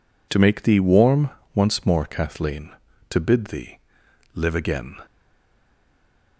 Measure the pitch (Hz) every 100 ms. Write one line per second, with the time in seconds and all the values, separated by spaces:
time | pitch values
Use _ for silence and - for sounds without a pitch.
0 | _ _ _ 101 98 104 - 104 92 95
1 | 120 143 147 - _ 104 104 - 92 82
2 | 73 - 78 - 78 73 76 - _ _
3 | _ 87 80 120 104 69 62 - _ _
4 | _ _ _ - 82 82 78 69 64 -
5 | - _ _ _ _ _ _ _ _ _
6 | _ _ _